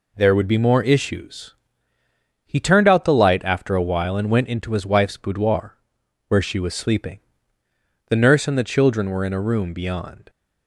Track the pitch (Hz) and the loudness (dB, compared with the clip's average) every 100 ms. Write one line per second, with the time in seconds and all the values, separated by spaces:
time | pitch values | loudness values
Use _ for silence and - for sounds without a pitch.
0 | _ 101 101 98 98 110 120 127 113 139 | _ 2 2 2 0 0 2 2 2 0
1 | - 87 - - - _ _ _ _ _ | 0 -12 -14 -20 -20 _ _ _ _ _
2 | _ _ _ _ _ 143 - 196 202 185 | _ _ _ _ _ -6 2 4 6 4
3 | - 135 98 92 92 90 - 95 87 87 | 4 4 4 2 -2 -4 -2 -2 -2 -2
4 | 90 98 104 117 127 117 117 107 95 101 | -2 -4 0 0 0 -6 -4 -6 0 0
5 | 101 - 98 95 107 107 107 _ _ _ | 0 -4 -8 -2 -2 -2 -6 _ _ _
6 | _ _ _ 101 - 101 90 - - 110 | _ _ _ 0 0 -4 -6 -6 -4 -4
7 | 90 - _ _ _ _ _ _ _ _ | -4 -16 _ _ _ _ _ _ _ _
8 | _ 113 123 147 - 135 117 - 135 113 | _ 2 4 2 0 -4 -2 2 2 2
9 | 95 95 95 95 107 113 90 85 90 90 | -4 -4 -4 -4 -2 -2 -4 -6 -6 -6
10 | - - - _ _ _ | -10 -18 -20 _ _ _